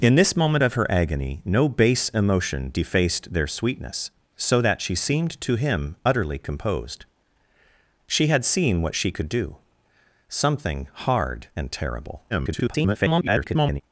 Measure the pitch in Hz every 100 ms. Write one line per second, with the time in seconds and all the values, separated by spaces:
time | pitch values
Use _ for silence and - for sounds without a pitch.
0 | 120 135 196 180 160 151 127 120 - 90
1 | 80 73 67 71 - 104 147 120 117 127
2 | - 113 101 95 - 69 65 - - 95
3 | 87 - - 87 76 - 117 - - -
4 | - _ _ - - 123 117 95 - 87
5 | - 147 165 - - 117 143 92 73 85
6 | 127 135 78 69 - 73 110 80 58 -
7 | - _ _ _ _ _ _ _ _ _
8 | _ - 151 143 113 - 151 87 82 -
9 | 98 - 76 120 78 - _ _ _ _
10 | _ _ _ - 143 139 - 71 69 -
11 | - 123 67 62 - - 67 - 67 58
12 | - - _ 107 131 - - - 95 -
13 | 170 165 - - - 170 147 143 _